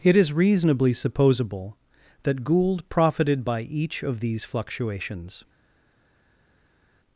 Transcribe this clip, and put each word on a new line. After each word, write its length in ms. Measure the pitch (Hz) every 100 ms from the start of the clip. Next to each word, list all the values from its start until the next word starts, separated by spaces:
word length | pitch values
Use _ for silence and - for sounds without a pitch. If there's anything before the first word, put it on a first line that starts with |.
It 120 | 180
is 180 | 185 156
reasonably 600 | 147 196 196 160 131 131
supposable 840 | 120 127 - 139 127 110 98 98 - _ _ _ _
that 200 | 143 131
Gould 440 | 120 175 185 185 -
profited 560 | - 160 - 143 143
by 160 | 123 117
each 400 | 117 151 160 -
of 180 | 147 117
these 240 | 117 110
fluctuations. 1000 | - 120 - - 117 98 - 95 85 - - _ _ _ _ _ _ _ _ _ _ _ _ _ _ _ _